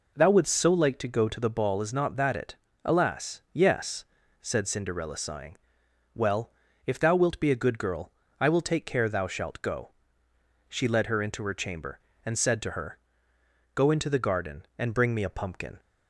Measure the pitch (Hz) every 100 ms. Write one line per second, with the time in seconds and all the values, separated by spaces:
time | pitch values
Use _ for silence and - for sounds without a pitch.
0 | _ - 170 202 156 - 160 180 147 127
1 | 123 123 107 - 117 113 104 98 107 131
2 | 139 127 139 104 - - _ _ - 170
3 | 139 65 - - _ 147 185 - - -
4 | - _ _ _ - 113 101 107 95 87
5 | 80 71 - 76 71 - _ _ _ _
6 | _ - 110 104 117 _ _ _ - 123
7 | 156 180 175 - 151 127 127 117 101 85
8 | 90 _ _ _ 139 170 - 165 - 127
9 | 110 104 92 - 87 - 107 73 - _
10 | _ _ _ _ _ _ _ - 123 113
11 | 107 110 104 - 104 95 101 85 69 -
12 | _ _ 113 113 - 110 104 - 73 -
13 | _ _ _ _ _ _ _ - 143 156
14 | 147 139 110 90 85 73 - - 120 110
15 | 120 113 95 - 95 - 65 - _ _